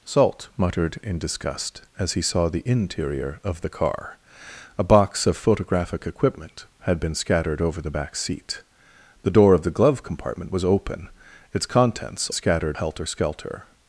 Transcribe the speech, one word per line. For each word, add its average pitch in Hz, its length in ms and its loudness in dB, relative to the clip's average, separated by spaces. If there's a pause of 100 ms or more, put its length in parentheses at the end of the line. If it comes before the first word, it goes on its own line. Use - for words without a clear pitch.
Salt - 540 2
muttered 87 460 0
in 90 160 -4
disgust - 640 -8 (160)
as 92 140 -2
he 90 80 0
saw 85 280 0
the 85 160 -4
interior 73 800 -2
of 90 180 -4
the 80 80 -6
car. - 480 -4 (600)
A 104 60 -2
box 101 440 4
of 87 100 2
photographic 92 720 0
equipment - 580 -4 (160)
had 87 180 0
been 80 140 -4
scattered 80 480 0
over 82 200 0
the 76 100 -6
back 73 260 -6
seat. - 480 -8 (600)
The 98 80 2
door 101 220 8
of 85 100 6
the 87 80 -2
glove 123 320 2
compartment 78 480 -8
was 90 120 -2
open, 92 460 0 (440)
its 95 120 -4
contents - 640 0
scattered 82 480 -2
helter 78 340 -6
skelter. - 640 -6 (180)